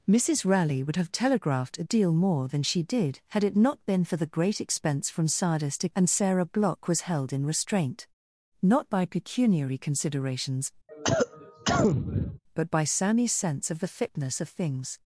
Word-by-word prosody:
Missus 245 +8 +4
Raleigh 175 -8 +2
would 155 +3 -4
have 180 -2 -2
telegraphed 160 - 0
a - - -5
deal 195 -3 +3
more 165 -6 +2
than 145 +1 -2
she 170 +5 +1
did 160 - -2
had 210 -1 +1
it 200 0 -1
not 265 +8 +4
been 190 -4 +2
for 180 +1 -3
the 165 -1 -2
great 170 +7 0
expense 150 -3 -1
from 165 -3 -1
Sardis 155 -3 0
to 185 - -2
And 185 -3 +4
Sarah 185 -1 +3
Block 195 0 -1
was 170 +1 +1
held 145 -7 -2
in 140 0 -2
restraint, 155 - -1 0.5
not 235 +11 +4
by 190 -4 +1
pecuniary 175 - 0
considerations, 135 -2 -2 1.8
but 160 0 -2
by 160 -1 +2
Sammy's 215 - +3
sense 160 -8 0
of 165 -2 -6
the 190 - -3
fitness 155 - -4
of 165 - -5
things. 135 -9 -5
170 Hz, 165 wpm, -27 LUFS, 145-195 Hz, 1.8 s, Missus